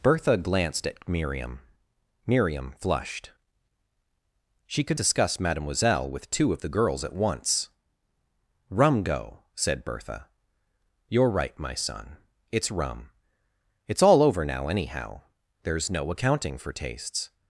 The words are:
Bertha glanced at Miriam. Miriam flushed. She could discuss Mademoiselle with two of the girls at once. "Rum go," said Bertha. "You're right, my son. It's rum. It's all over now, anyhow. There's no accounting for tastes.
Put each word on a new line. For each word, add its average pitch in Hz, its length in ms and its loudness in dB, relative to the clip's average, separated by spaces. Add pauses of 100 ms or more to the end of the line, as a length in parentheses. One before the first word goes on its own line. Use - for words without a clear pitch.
Bertha 147 340 4
glanced 90 520 0
at - 200 -8
Miriam. 67 520 -2 (640)
Miriam 78 540 2
flushed. - 520 -4 (1300)
She - 180 -2
could 156 140 -2
discuss 107 440 0
Mademoiselle 78 680 0
with 67 220 -8
two 127 240 2
of 76 80 -4
the 80 80 -6
girls 76 340 0
at - 120 -8
once. 95 540 -2 (1000)
"Rum 113 340 4
go," 65 360 -4 (160)
said 65 280 -2
Bertha. 57 440 -10 (840)
"You're 123 220 4
right, 78 280 -2
my 67 140 -6
son. 55 440 -8 (340)
It's 113 200 -2
rum. 64 380 -4 (800)
It's - 160 2
all 185 180 10
over 104 240 4
now, 67 240 -2
anyhow. 67 520 -4 (420)
There's 80 260 -2
no 80 220 -2
accounting 123 480 -2
for 71 140 -10
tastes. - 580 -8 (200)